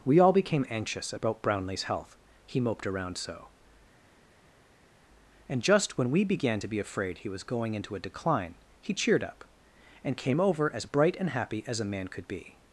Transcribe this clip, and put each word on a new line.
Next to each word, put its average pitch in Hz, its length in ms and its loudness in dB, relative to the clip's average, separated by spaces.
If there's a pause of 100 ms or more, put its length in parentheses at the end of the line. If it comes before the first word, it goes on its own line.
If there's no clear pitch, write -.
We 143 160 8
all 180 140 10
became 165 360 2
anxious 110 440 -4
about 110 280 -2
Brownlee's 95 420 0
health 82 340 -4 (280)
he - 140 -4
moped 117 280 -2
around 92 300 -4
so; - 320 -10 (2000)
and 127 140 -2
just 196 360 4
when 123 140 2
we 180 120 4
began 135 380 0
to 104 80 -6
be 104 120 -2
afraid 95 400 -4
he 107 100 -8
was 95 140 -8
going 117 300 -4
into 101 220 -6
a 92 40 -8
decline 101 560 -4 (240)
he - 140 -6
cheered 185 300 2
up, - 200 -12 (600)
and 131 140 -4
came 143 220 0
over 156 340 2
as 107 120 -6
bright 151 340 2
and 185 140 -2
happy 110 360 -4
as 113 140 -4
a 110 40 -2
man 98 220 -4
could - 200 -12
be. - 320 -12 (140)